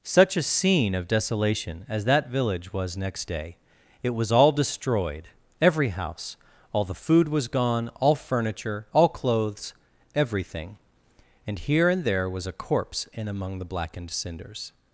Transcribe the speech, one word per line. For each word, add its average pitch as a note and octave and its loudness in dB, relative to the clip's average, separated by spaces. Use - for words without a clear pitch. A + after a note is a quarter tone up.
Such - 6
a E3 0
scene C#3+ 2
of F2+ -2
desolation G#2+ -2
as G#2+ -4
that C3+ 2
village G#2 -2
was F#2 -4
next F#2+ -6
day! E2 -6
It B2 0
was A2+ 0
all C#3 8
destroyed G2+ -2
every D#3 4
house. E2+ -8
All G#2 0
the F2+ -6
food D#3+ 4
was D3 -2
gone, A#2+ 0
all C#3+ 4
furniture, A2 -4
all D#3+ 6
clothes, A2 -2
everything, G2+ -2
and G#2 -6
here D#3+ 2
and F3+ 0
there F#2+ 0
was F#2 -6
a F2+ -4
corpse - -4
in G#2+ -6
among F#2+ -6
the F#2 -6
blackened F2 -6
cinders. - -10